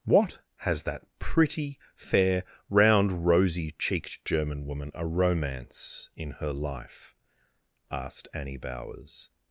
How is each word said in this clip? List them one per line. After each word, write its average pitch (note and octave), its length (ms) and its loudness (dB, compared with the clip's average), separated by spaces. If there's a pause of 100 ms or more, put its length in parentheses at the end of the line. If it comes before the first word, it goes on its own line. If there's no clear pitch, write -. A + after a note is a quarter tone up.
"What! F3 340 4 (180)
has D#2+ 260 -2
that C#2+ 200 -6 (140)
pretty, D3 640 2 (160)
fair, F#2+ 480 2 (260)
round G2+ 560 4
rosy E2+ 540 4
cheeked - 460 -4
German D2 400 -2
woman C#2+ 280 -6
a E2 120 -6
romance D#2+ 1080 -2
in D2+ 180 -8
her D2 200 -4
life?" C#2 640 -8 (720)
asked C2 440 -10
Annie C#2 240 -8
Bowers. A#1+ 760 -10 (180)